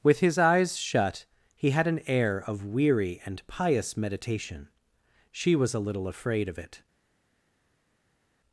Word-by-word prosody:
With 145 0 +6
his 180 -1 +3
eyes 175 +1 +5
shut - - -1 0.3
he 145 - +1
had 160 +4 +2
an 165 -2 0
air 115 -7 +1
of 105 -2 -6
weary 110 -6 +1
and 95 -1 -11
pious 180 -3 -1
meditation. 100 - -6 0.6
She 175 -1 +2
was 125 -6 +1
a - - -1
little 100 -2 -4
afraid 105 +1 -3
of 90 - -11
it. - - -14
115 Hz, 140 wpm, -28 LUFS, 100-160 Hz, 0.6 s, With